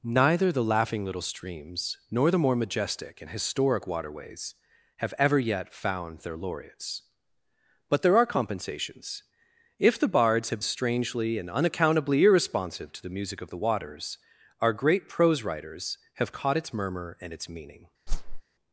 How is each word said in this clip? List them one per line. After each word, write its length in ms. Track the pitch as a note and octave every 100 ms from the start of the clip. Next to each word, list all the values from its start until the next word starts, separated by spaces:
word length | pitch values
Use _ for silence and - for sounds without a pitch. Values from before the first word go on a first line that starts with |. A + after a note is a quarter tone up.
Neither 480 | A#2 A#2+ C#3 E3+ F#3
the 120 | C3+
laughing 420 | A2+ A2 A2+ A2
little 160 | G2 F2+
streams 760 | - - F#2 E2 D2+ F2 - - _
nor 220 | A#2 D3
the 80 | F3
more 160 | C#3
majestic 680 | A#2+ G#2+ A2+ G2+ - D#2+ -
and 80 | D#2+
historic 560 | G#2+ - - C3+ A2
waterways 680 | - E2 D#2 D2+ - - - _ _ _ _ _
have 160 | - -
ever 200 | C#3 C#3+
yet 320 | A2+ G2 F2
found 480 | - G2+ F#2 E2+ E2
their 180 | F2 E2
laureates. 680 | F#2 D2+ - _ - - _ _ _ _ _ _ _ _ _
But 140 | C#3+
there 160 | F3+ G#3
are 80 |
compensations. 960 | A#3+ C#3+ A2 F#2+ - D2 - - - - _ _ _ _ _ _
If 220 | C4 -
the 80 | B3+
bards 420 | E3 A2+ A2+ A2+
have 120 | G#2+
strangely 800 | - - B2 B2 A#2+ A#2+ A2+ A2
and 100 | F2
unaccountably 760 | G#2 E3 - D#3+ D#3+ C#3 C#3
irresponsive 680 | G3 F#3 - G#2+ F2+ - D2+
to 100 | -
the 60 | F#2
music 320 | F#2+ G2 G2
of 80 | F2
the 80 | F2
waters, 600 | A2 G#2+ D#2 D2 - - _ _ _ _
our 140 | A2+
great 340 | G#2 C#3+ F#3+ -
prose 340 | - E3+ D3+
writers 540 | G#2 D#2 D#2 D#2+ - - _
have 180 | - A#2
caught 260 | - C#3 D#3
its 160 | D#3
murmur 420 | A2 G2 F#2 F2 E2
and 100 | F2
its 160 | E2 -
meaning. 400 | E2 C#2+ D2+ - _ - - - - _ _ _